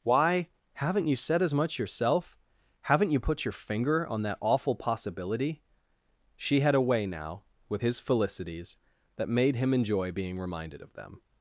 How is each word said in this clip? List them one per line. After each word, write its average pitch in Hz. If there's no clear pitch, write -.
"Why, 165
haven't 170
you 143
said 165
as 165
much 147
yourself? 123
haven't 160
you 135
put 156
your 110
finger 135
on 107
that 104
awful 120
possibility?" 110
She -
had 143
a 135
way 120
now, 85
with 104
his 120
felicities, 87
that 101
made 123
him 131
enjoy 104
being 92
reminded 82
of -
them. -